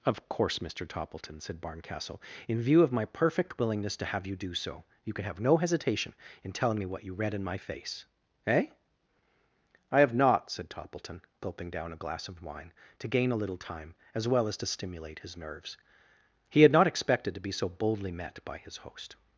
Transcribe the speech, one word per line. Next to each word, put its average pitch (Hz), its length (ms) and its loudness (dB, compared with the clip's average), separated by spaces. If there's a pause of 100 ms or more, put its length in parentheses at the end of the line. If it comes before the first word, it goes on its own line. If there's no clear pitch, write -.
"Of - 260 0
course, - 320 0
Mister 87 260 -8
Toppleton," 80 540 -10
said 82 200 -10
Barncastle, 82 580 -10 (280)
"in 113 120 0
view 139 220 6
of 147 100 4
my 113 140 0
perfect - 540 0
willingness 107 380 0
to 101 80 -6
have 98 200 -4
you 98 100 -4
do 90 200 -8
so, 80 280 -6 (200)
you 110 100 -6
can 104 120 -4
have 92 180 -6
no 139 160 6
hesitation 160 580 0 (260)
in 95 120 -10
telling 110 260 2
me 98 60 -2
what 92 180 -6
you 95 100 -10
read 104 220 -2
in 98 80 -4
my 92 140 -4
face. - 480 -10 (420)
Eh?" 147 200 2 (1200)
"I 135 80 6
have 131 160 6
not," 127 360 4
said - 180 -10
Toppleton, - 540 -12 (180)
gulping 87 280 -8
down 82 220 -6
a 82 60 -12
glass 82 320 -6
of 87 120 -14
wine 78 320 -12 (260)
to 120 100 -8
gain 123 240 2
a 113 40 0
little 95 200 -2
time 82 360 -12 (220)
as 113 140 -2
well 123 180 4
as 104 120 -4
to - 80 -4
stimulate 82 520 -8
his 87 180 -14
nerves. 78 400 -12 (720)
He 151 120 6
had 151 100 12
not 165 160 8
expected 117 480 0
to 95 60 -10
be 98 100 -6
so 95 180 -2
boldly 98 440 -2
met 85 320 -8
by 73 120 -8
his - 200 -16
host. - 400 -16 (220)